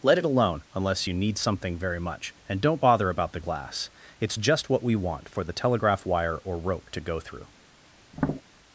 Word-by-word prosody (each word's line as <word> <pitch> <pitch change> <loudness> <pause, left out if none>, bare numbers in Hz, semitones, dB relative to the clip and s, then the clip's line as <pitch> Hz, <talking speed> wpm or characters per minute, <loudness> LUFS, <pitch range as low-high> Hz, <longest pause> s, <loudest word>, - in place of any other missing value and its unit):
"Let - - +8
it 180 - +1
alone, 120 - +3
unless 95 0 0
you 95 - -2
need 100 +4 0
something 95 -5 0
very 90 0 -3
much, 85 -3 -6
and 95 -1 -3
don't 155 0 +3
bother 115 -7 +6
about 90 - -1
the - - -7
glass. - - -4 0.3
It's 110 -1 +1
just 140 +9 +3
what 130 -2 +2
we 115 -2 +3
want 90 - -4
for - - -4
the - - -7
telegraph 110 -5 +2
wire 85 -3 +1
or 90 -3 -6
rope 95 +3 -4
to - - -6
go 80 -2 -4
through. - - -14
95 Hz, 200 wpm, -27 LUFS, 90-115 Hz, 0.3 s, Let